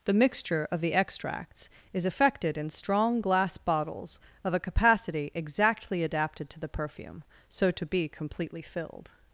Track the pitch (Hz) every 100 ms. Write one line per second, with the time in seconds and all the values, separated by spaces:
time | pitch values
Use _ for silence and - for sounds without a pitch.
0 | - 202 254 - - 160 151 170 165 180
1 | 196 - - - - - - - _ 190
2 | 180 - 277 269 160 151 151 - - 202
3 | 226 240 196 185 185 - - 156 156 104
4 | - - - - 190 175 - - 226 220
5 | - 156 143 165 151 147 214 226 - 180
6 | 160 156 156 - 147 156 156 - 151 -
7 | - 82 - - _ - 185 175 156 185
8 | 156 - 151 - 165 165 - 175 160 -
9 | - _ _